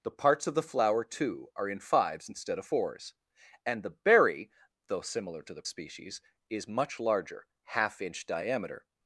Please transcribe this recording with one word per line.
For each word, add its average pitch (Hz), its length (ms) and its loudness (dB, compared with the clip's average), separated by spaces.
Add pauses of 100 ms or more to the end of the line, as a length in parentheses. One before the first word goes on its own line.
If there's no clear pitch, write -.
The - 80 -4
parts - 360 4
of 151 80 -2
the 160 80 2
flower, 113 400 2
too, 87 520 -4
are 101 140 -4
in 98 100 -6
fives 85 480 2
instead 101 300 -6
of 95 80 -8
fours; - 520 -2 (520)
and 117 160 -4
the 95 80 -8
"berry," 110 580 4 (380)
though 92 140 -2
similar 85 420 -8
to - 100 -16
the 76 140 -14
species, - 520 -12 (300)
is 104 180 -6
much 120 320 -4
larger 107 460 -2 (160)
(half 107 400 -2
inch 90 240 -8
diameter). 87 600 -4 (180)